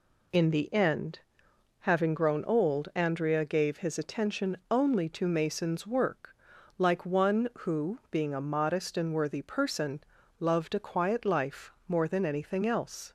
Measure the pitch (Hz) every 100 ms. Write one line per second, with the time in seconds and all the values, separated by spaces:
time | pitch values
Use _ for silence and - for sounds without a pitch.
0 | _ _ _ 175 160 156 147 214 180 143
1 | 156 - _ _ _ _ _ _ - 165
2 | 165 160 156 151 - 233 170 143 147 180
3 | 170 165 160 156 151 160 151 147 170 156
4 | - - 214 - 190 185 _ 233 285 233
5 | 165 - 180 165 156 - 170 165 202 254
6 | 190 - - _ - - - - 180 175
7 | 175 190 196 208 240 - - 156 151 240
8 | _ 165 151 139 143 151 156 180 - 180
9 | 165 156 147 147 - - 277 - 151 147
10 | _ _ _ _ 165 165 160 202 - 180
11 | 180 233 202 160 135 - - _ - 175
12 | 160 190 175 147 147 190 214 220 - -
13 | -